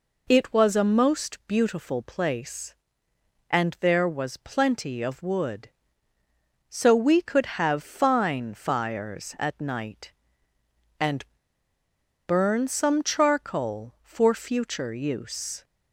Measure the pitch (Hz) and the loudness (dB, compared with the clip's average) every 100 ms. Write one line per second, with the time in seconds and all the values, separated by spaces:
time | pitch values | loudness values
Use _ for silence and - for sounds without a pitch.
0 | _ _ _ 254 - 220 220 202 202 220 | _ _ _ 4 6 4 4 4 4 4
1 | 262 302 - - - 214 233 170 - 127 | 4 2 -6 -12 -4 0 0 -2 -4 -6
2 | - - 170 123 131 - - _ _ _ | -4 -2 -2 -2 -8 -14 -16 _ _ _
3 | _ _ _ _ _ 175 175 - 180 175 | _ _ _ _ _ 2 2 0 2 2
4 | 175 143 131 - - - 277 240 147 120 | 0 -2 -8 -8 -6 0 0 0 -6 -4
5 | 120 135 180 190 143 104 - _ _ _ | -4 -4 -4 -4 -4 -6 -16 _ _ _
6 | _ _ _ _ _ _ _ - 247 233 | _ _ _ _ _ _ _ 2 4 4
7 | 247 330 - 277 254 - 160 151 - - | 4 2 2 -2 -2 -2 0 -2 -6 0
8 | 269 254 190 131 117 104 - 127 113 110 | 2 2 0 -2 -6 -8 -4 -4 -4 -6
9 | 104 92 - - 147 - 143 123 110 - | -8 -10 -14 -6 -6 -4 -6 -6 -8 -14
10 | - _ _ _ _ _ _ _ _ _ | -20 _ _ _ _ _ _ _ _ _
11 | 151 139 - _ _ _ _ _ _ _ | -4 -4 -10 _ _ _ _ _ _ _
12 | _ _ - 175 196 220 262 - 294 294 | _ _ -2 2 2 0 -2 0 0 2
13 | - - 294 294 - 160 117 107 113 _ | 0 2 2 2 -2 -4 -4 -6 -12 _
14 | _ - 226 226 - 240 233 - 123 117 | _ 2 2 2 -4 -4 -4 -6 -6 -4
15 | 147 120 117 - - - _ _ _ | -4 -4 -6 -12 -10 -12 _ _ _